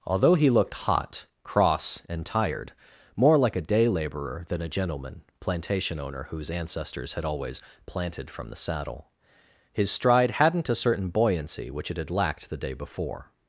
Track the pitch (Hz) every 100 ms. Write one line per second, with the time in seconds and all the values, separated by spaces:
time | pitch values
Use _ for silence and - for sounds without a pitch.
0 | - 95 135 175 143 117 98 - - 85
1 | - - - _ - 104 90 78 - -
2 | - 85 80 113 95 69 - _ - -
3 | _ - 131 156 123 - 80 104 117 90
4 | 78 73 69 73 87 85 82 - 92 71
5 | 67 - _ _ - 87 - 98 - 78
6 | 69 67 67 80 76 85 82 80 73 -
7 | 62 - 78 73 65 65 - - - 92
8 | 87 - 69 - 57 - - 80 71 60
9 | - _ _ _ _ _ _ - 101 -
10 | 127 123 123 - 156 175 160 117 123 92
11 | 92 104 117 87 73 - 58 71 - 80
12 | 78 92 87 - - 73 71 65 73 -
13 | 76 50 - _